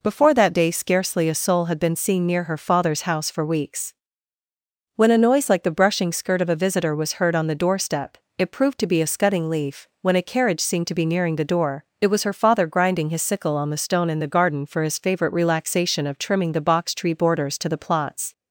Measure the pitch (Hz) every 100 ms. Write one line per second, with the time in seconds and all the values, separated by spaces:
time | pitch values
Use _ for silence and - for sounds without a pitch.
0 | 214 - 302 254 196 175 165 - - 185
1 | 190 185 160 156 - 175 170 160 170 165
2 | - 190 175 175 170 156 - 180 175 151
3 | - 160 - - 156 160 139 - - _
4 | _ _ _ _ _ _ _ _ _ -
5 | 220 233 233 277 - 185 180 156 196 -
6 | 175 - - 185 175 165 190 185 170 151
7 | 156 - 175 165 160 151 175 190 - 147
8 | 139 _ _ - 185 - 277 - 185 170
9 | 156 - 202 190 160 160 143 - - _
10 | 190 180 180 247 247 165 - 175 170 165
11 | 165 175 175 156 147 175 151 139 _ _
12 | 202 202 208 196 220 226 165 180 185 175
13 | 156 160 - 196 - 147 147 151 - 180
14 | 170 156 151 175 180 147 143 165 156 -
15 | 185 185 165 175 170 160 - 185 175 -
16 | 143 143 - 196 165 156 151 165 - -
17 | 170 160 170 160 139 - 165 165 - 165
18 | 143 - - _ _